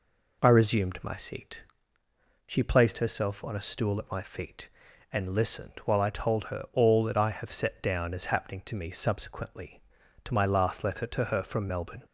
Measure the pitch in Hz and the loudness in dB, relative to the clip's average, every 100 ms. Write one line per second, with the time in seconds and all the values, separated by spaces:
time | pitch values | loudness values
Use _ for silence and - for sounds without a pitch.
0 | _ _ _ _ 127 117 107 113 92 - | _ _ _ _ 8 8 8 2 0 -4
1 | - - - - - - - _ _ _ | -8 -8 -8 -10 -14 -18 -18 _ _ _
2 | _ _ _ _ - - 123 131 117 - | _ _ _ _ -4 -2 4 6 6 4
3 | 117 - 101 101 - 104 - - 107 101 | -4 -2 -4 -4 -8 -6 -6 -2 -2 -2
4 | - 95 - - 90 - - _ - - | -4 -8 -8 -10 -10 -12 -20 _ -20 -20
5 | _ 107 92 98 113 - - - - 104 | _ -6 -2 0 0 -2 -10 -8 0 2
6 | 101 - - 110 - 98 - - 113 110 | 0 -2 0 0 -2 -10 -4 4 6 6
7 | 110 - 107 - 110 - - - 107 90 | 4 0 0 -2 -8 -4 -4 -2 -2 -2
8 | 85 87 - 120 - 95 - 107 82 - | -4 -6 -2 -2 -2 -12 -8 -8 -6 -2
9 | - 107 - - - - 113 - _ _ | -2 -2 -6 -10 -12 -12 -18 -18 _ _
10 | _ - - 113 98 98 92 - 104 - | _ -16 -2 0 4 4 2 0 -6 -4
11 | 117 - 117 104 - 113 98 90 87 - | -6 -4 -2 -2 -2 -4 -4 -6 -6 -12
12 | - | -16